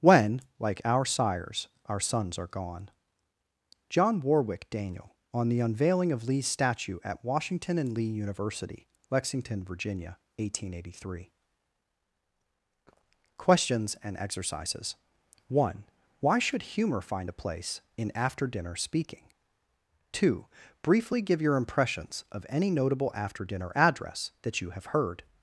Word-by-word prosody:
When, 130 - +9 0.2
like 105 -4 -1
our 125 +3 +4
sires, - - 0 0.2
our 100 - -3
sons 100 -3 0
are 90 - -6
gone. 95 +1 -8 1.0
JOHN 190 +2 +5
WARWICK 135 -9 +2
DANIEL, 100 -5 -7 0.2
on 120 0 +1
the 120 0 +3
unveiling 160 +10 +3
of 125 -6 -2
Lee's 130 +1 +1
statue 120 -9 +1
at 100 -2 -7
Washington 155 +7 -1
and 130 -7 0
Lee 115 0 -1
University, 105 -1 -5 0.2
Lexington, 130 -6 -1
Virginia, 90 -1 -6 0.2
eighteen 105 -3 -3
eighty 85 +1 -12
three. 90 -1 -10 2.1
QUESTIONS 120 - +5
AND 100 -3 -7
EXERCISES 100 +1 -3 0.5
one. 130 -7 +2 0.4
Why 170 +12 +5
should 245 0 +2
humor 205 - 0
find 90 -1 -5
a 90 - -8
place 85 - -5 0.2
in 110 -3 -3
after 130 +3 0
dinner 90 -8 -7
speaking? 160 - -2 0.9
Two. - - +3 0.4
Briefly 230 +8 +4
give 180 -6 +2
your 145 -3 +4
impressions 120 -4 0
of 100 -2 -9
any 175 +9 +2
notable 135 -3 +2
after 100 0 -5
dinner 90 -2 -7
address - - +4
that - - -1
you 90 -1 -7
have 95 0 -12
heard. - - 0
115 Hz, 130 wpm, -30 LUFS, 100-145 Hz, 2.1 s, When